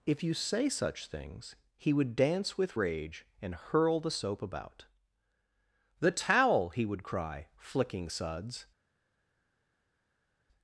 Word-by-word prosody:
"If 150 0 0
you 165 -1 +1
say 210 - +1
such 275 - -2
things" - - -12 0.2
He 150 - +1
would 140 -5 +1
dance 185 - +2
with 190 -1 -1
rage 80 -1 -3
and 90 - -7
hurl 160 - +2
the 160 0 -3
soap 100 -9 -3
about. 105 - -9 1.2
"The - - +6
towel!" 85 - +5
he 115 +5 -2
would 100 -3 -5
cry, 80 -7 -6
flicking 85 -4 -3
suds 85 +10 -6
120 Hz, 125 wpm, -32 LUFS, -, 1.2 s, The